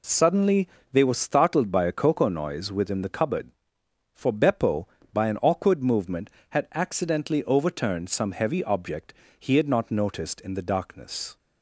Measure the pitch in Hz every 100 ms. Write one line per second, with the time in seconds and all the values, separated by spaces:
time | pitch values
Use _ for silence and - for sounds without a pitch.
0 | - - 165 196 196 196 185 _ _ 135
1 | 135 123 - 139 165 160 107 92 87 -
2 | 147 160 131 82 76 73 98 98 98 95
3 | 95 - 156 87 - _ _ _ _ _
4 | _ _ 131 107 151 - 104 76 90 _
5 | _ 107 110 104 143 170 202 170 127 113
6 | 87 85 107 _ _ 151 - 156 180 -
7 | 170 156 143 151 - 135 165 - 113 87
8 | 87 - 107 98 110 175 - 101 87 78
9 | - _ _ _ - 139 147 123 - 107
10 | 104 - 80 - 95 95 90 95 - -
11 | 62 - - - _ _